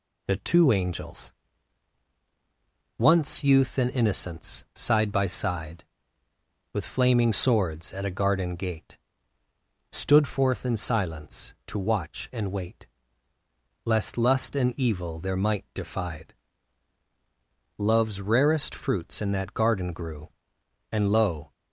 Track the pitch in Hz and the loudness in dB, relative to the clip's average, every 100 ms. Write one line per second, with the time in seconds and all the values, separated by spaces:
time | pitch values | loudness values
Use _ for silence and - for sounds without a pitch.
0 | _ _ - 95 - 175 156 98 90 85 | _ _ -4 -4 2 4 4 4 0 -4
1 | 78 - - _ _ _ _ _ _ _ | -8 -12 -16 _ _ _ _ _ _ _
2 | _ _ _ _ _ _ _ _ _ - | _ _ _ _ _ _ _ _ _ 2
3 | 123 170 147 - 139 135 135 - 123 131 | 4 4 2 0 4 4 4 0 0 2
4 | 113 - - 82 - - - - - 110 | 2 2 -4 -8 -10 -14 -14 -6 0 2
5 | 107 98 98 - 98 85 80 85 _ _ | 2 0 0 0 0 -4 -8 -14 _ _
6 | _ _ _ _ _ _ _ 104 - - | _ _ _ _ _ _ _ -6 -4 0
7 | 127 120 117 - - 113 87 78 - 98 | 4 4 4 4 4 4 2 -4 -10 -6
8 | 98 95 98 95 90 87 92 80 _ - | -6 0 0 2 -2 -4 -6 -6 _ -20
9 | _ _ _ _ _ _ _ _ _ - | _ _ _ _ _ _ _ _ _ -6
10 | - 147 143 - 131 123 127 117 - 113 | 4 4 4 0 0 0 -2 0 0 0
11 | 90 80 76 - - - - 104 98 107 | -2 -6 -12 -14 -14 -14 -8 -4 0 0
12 | 78 - - 123 101 95 90 - - _ | -2 -12 -8 -4 -4 -4 -6 -12 -20 _
13 | _ _ _ _ _ _ _ _ - 110 | _ _ _ _ _ _ _ _ -2 0
14 | - - 117 131 - 139 127 123 123 95 | 0 2 2 2 0 0 0 0 0 0
15 | 87 82 92 92 101 104 _ - - - | -4 -4 -2 0 0 0 _ -8 -6 -4
16 | 87 78 - _ _ _ _ _ _ _ | -4 -8 -14 _ _ _ _ _ _ _
17 | _ _ _ _ _ _ _ - 104 113 | _ _ _ _ _ _ _ -2 2 2
18 | 110 98 98 117 147 156 - - - 101 | 0 -4 0 2 2 0 -4 -6 -2 -2
19 | - - 101 98 95 - 113 104 90 82 | -2 -4 -2 -2 -2 0 0 0 -2 -4
20 | 82 76 78 _ _ _ _ _ _ 110 | -6 -8 -12 _ _ _ _ _ _ 0
21 | 101 110 104 78 73 _ _ | 2 4 2 -2 -10 _ _